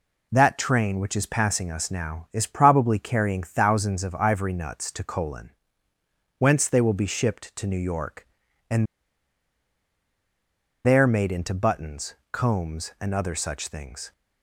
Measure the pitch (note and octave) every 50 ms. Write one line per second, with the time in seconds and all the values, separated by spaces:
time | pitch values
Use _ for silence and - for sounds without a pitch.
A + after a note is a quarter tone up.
0 | _ _ _ _ _ _ A#2 B2+ C#3 - - - - - C3 A#2+ A2 G2+ G2 F#2+
1 | G2 G2 - G#2 F#2+ - - A#2 A2 G#2 - - F#2+ E2+ D#2+ E2 - - F#2+ F2+
2 | E2 D#2 D#2+ D#2+ E2 _ - A2 - - - - D3 C#3+ C#3+ C#3 A#2+ A#2 A2 G#2
3 | - - - A2+ G#2+ G2+ F#2+ F#2 F2+ - - A#2 G#2+ G#2 A2 G#2+ G2 G#2 G2 F2+
4 | G2 F#2 F2 - G2+ A2 A2 F#2 G2 F#2+ F#2 F2 E2 C#2 A#1 _ - - - -
5 | - - - F#2+ E2 D2+ C2+ A#1 A1+ A#1+ _ _ _ _ _ _ _ _ _ _
6 | _ _ _ _ _ _ _ _ B2+ C3+ D3 C#3+ - - - B2 A#2+ A2+ G#2 F#2+
7 | G#2 F#2+ - - - A2+ - - - - _ - - G2+ F#2+ F#2 F2+ F2+ E2+ D#2+
8 | D2 - _ - _ _ _ _ _ _ _ _ _ _ A2+ A2+ A2 - _ _
9 | _ _ _ _ _ _ _ _ _ _ _ _ _ _ _ _ _ _ _ _
10 | _ _ _ _ _ _ _ _ _ _ _ _ _ _ _ _ - B2 C3 C3+
11 | C3+ B2+ A2+ G#2+ G2+ F#2 F#2 F2 E2 - G2 F#2+ A2 A2+ - - D#2+ D#2 D2 C#2+
12 | - - - _ _ _ - - B2+ A#2+ A2 F#2+ E2+ D#2+ D#2+ D#2+ - - - _
13 | G2 G2+ G2 G2 F#2 F#2 D#2+ D#2+ - E2 D2+ - - - - D#2 C#2+ C2 B1 -
14 | - - _ _ _ _ _ _